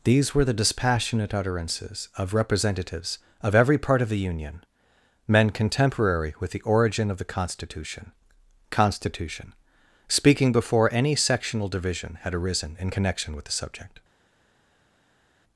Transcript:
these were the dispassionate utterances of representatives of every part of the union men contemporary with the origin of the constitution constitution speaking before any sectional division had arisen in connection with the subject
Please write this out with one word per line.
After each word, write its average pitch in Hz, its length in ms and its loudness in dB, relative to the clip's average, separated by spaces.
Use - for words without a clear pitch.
these 131 300 4
were 143 120 4
the 127 80 0
dispassionate 110 800 0
utterances 92 840 -6
of 95 160 -4
representatives 95 840 -2
of 98 120 0
every 123 240 6
part 131 240 2
of 117 80 -2
the 107 80 -2
union 82 460 -4
men 110 240 6
contemporary 101 880 0
with 92 120 -6
the 101 100 -8
origin 110 500 2
of 92 80 -4
the 95 120 -8
constitution - 800 -8
constitution - 800 -2
speaking 139 440 4
before 113 400 4
any 135 240 0
sectional 113 540 0
division 87 520 -6
had 90 120 -6
arisen 87 460 -4
in 92 100 -4
connection 92 480 -2
with 73 100 -12
the - 60 -12
subject - 480 -10